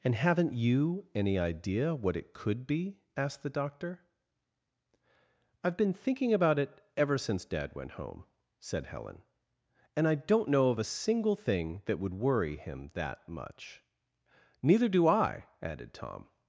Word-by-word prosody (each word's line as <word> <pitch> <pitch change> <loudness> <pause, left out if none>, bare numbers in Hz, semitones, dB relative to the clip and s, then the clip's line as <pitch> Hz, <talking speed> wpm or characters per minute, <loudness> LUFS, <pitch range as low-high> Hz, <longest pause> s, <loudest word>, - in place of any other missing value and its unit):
"And 125 -2 +2
haven't 170 +5 +3
you 140 +11 +1
any 100 -1 +1
idea 95 - -1
what 95 - -1
it - - -11
could 110 +5 -3
be?" 175 +8 -3 0.2
asked 140 0 -3
the 145 - -3
doctor. 145 +6 -5 1.6
"I've 180 0 0
been 205 -3 +3
thinking 255 +4 0
about 170 -7 +5
it 140 -1 -2 0.2
ever 145 -2 +3
since 100 -6 -3
Dad - - -5
went - - -10
home," - - -11 0.3
said - - -6
Helen, - - -11 0.7
"and 155 +1 +3
I 155 - +4
don't 210 +8 +2
know 135 -2 +5
of 115 - -2
a 110 - 0
single 220 - +1
thing 90 - -2
that 110 -4 -2
would 95 -1 -4
worry 110 - +1
him 70 -3 -11
that - - -6
much." - - -13 0.8
"Neither 205 - +6
do 180 -5 +5
I," 160 - +3
added - - -9
Tom. - - -12
140 Hz, 155 wpm, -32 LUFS, 105-175 Hz, 1.6 s, Neither